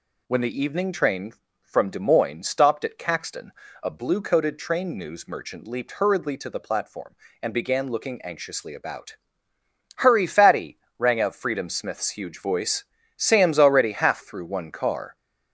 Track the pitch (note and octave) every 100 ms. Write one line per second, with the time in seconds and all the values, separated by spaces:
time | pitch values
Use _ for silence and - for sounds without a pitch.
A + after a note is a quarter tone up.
0 | _ _ _ B2 A#2+ A#2+ C#3+ D#3 F#3+ F3+
1 | B2+ F#2+ G#2 - _ _ _ B2 G2+ F#2
2 | G2+ D3+ D#2 D#2 - - D3 D3 - -
3 | - E3 - - - _ - - - -
4 | B2 G3+ G#3 E3 D3+ - - E3 F#3 A2
5 | D#2+ E2 - E2+ - E2+ A2 B2 A#2+ -
6 | G#3 F#3+ D3 C3+ B2+ G2+ - G#2+ - D#2+
7 | - _ - _ A#2 A2 G#2+ C3 C3+ A2+
8 | C#3 B2 F2 E2 - F2 D#2+ C#2+ D#2 C#2
9 | - - _ _ _ _ _ _ _ -
10 | C4 A3+ F3 - G3+ C#3 D#2+ - _ _
11 | A#2+ A#2 G2+ - B2 G2+ F2+ - G2 F2
12 | - - F2+ D#2 G2+ F2+ A2 - - _
13 | _ _ - A3 F3+ D3 C#3+ C#3 A#2 G2+
14 | D#3 - - G2+ E2+ F#2 E2 - B2+ D2
15 | G1+ _ _ _ _